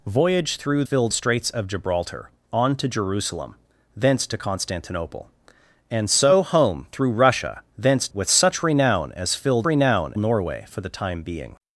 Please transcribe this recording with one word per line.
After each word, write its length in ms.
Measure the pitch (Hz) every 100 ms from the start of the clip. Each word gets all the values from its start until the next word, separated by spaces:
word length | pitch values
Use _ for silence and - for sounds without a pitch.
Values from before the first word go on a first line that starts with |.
| -
Voyage 500 | 110 175 185 156 -
through 260 | 143 143
filled 320 | 135 135 113
Straits 360 | - 123 117 -
of 180 | 120 98
Gibraltar, 640 | 95 92 87 85 64 - _ _
on 220 | 113 127
to 140 | 139 135
Jerusalem, 640 | 113 95 101 - 85 64 - _ _ _
thence 320 | - 131 131 -
to 100 | 107
Constantinople; 920 | 104 95 - 87 - 90 82 - - _ _ _ _ _ _
and 180 | 113 107
so 320 | - 139 190
home 460 | 180 165 123 76 65
through 220 | - 131
Russia, 500 | 110 131 - 65 50 _ -
thence 320 | 123 135 -
with 160 | 101 95
such 360 | - 180 -
renown 480 | 165 147 135 95 69
as 240 | - 90 -
filled 320 | 139 120
renown 480 | 135 147 135 104 73 104
Norway 480 | 107 113 85 60 -
for 100 | -
the 80 | 90
time 340 | - 98 87
being. 360 | 82 82 62 - _